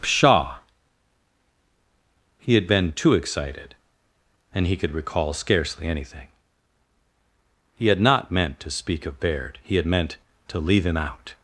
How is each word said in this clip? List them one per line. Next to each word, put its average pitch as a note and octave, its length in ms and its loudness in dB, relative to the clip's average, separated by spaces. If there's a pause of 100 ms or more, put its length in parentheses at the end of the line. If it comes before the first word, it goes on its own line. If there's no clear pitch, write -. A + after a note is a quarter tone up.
Pshaw! G#2 560 2 (1800)
He B2 160 2
had G2 120 2
been F#2 280 2
too D#3 180 4
excited, C#2+ 640 -4 (800)
and F#2 100 0
he F2+ 120 0
could D#2+ 160 -4
recall D#2 400 -4
scarcely - 540 -2
anything. D2+ 420 -8 (1500)
He A#2 120 0
had G2 120 4
not B2+ 320 2
meant E2+ 280 -2
to D2+ 120 -12
speak - 340 -6
of D2 140 -10
Baird D2 440 -4
he F#2+ 120 -4
had E2 120 2
meant E2+ 320 0 (320)
to F#2 100 -6
leave F2 260 2
him E2+ 120 0
out! - 360 -8 (100)